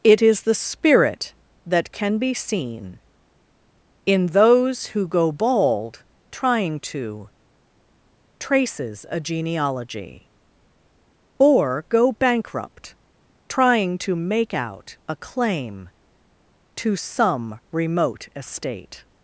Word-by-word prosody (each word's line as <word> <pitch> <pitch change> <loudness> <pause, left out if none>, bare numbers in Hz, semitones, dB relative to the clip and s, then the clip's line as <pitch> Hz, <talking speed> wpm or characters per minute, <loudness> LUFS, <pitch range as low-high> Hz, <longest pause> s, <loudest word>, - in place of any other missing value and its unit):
It 215 0 +8
is 225 -2 +5
the 225 0 +2
spirit 305 +7 +2 0.3
that 170 -1 0
can 205 0 -1
be 255 +3 -1
seen 115 - -6 1.1
in 190 -2 +4
those 240 +8 +5
who 205 -3 -3
go 165 -1 +2
bald 155 - 0 0.3
trying 220 - 0
to 110 -8 -9 1.1
traces 245 - -1
a 170 - -4
genealogy; 145 - -5 1.1
or 160 - +4
go 240 +3 +4
bankrupt 240 -1 -2 0.5
trying 235 -9 +3
to 185 0 -3
make 215 +7 -2
out 110 -7 -6
a 155 -2 -6
claim 130 - -4 0.9
to 220 -3 -1
some 135 - -1
remote 165 +1 -2
estate. - - -9
180 Hz, 95 wpm, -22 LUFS, 140-230 Hz, 1.1 s, It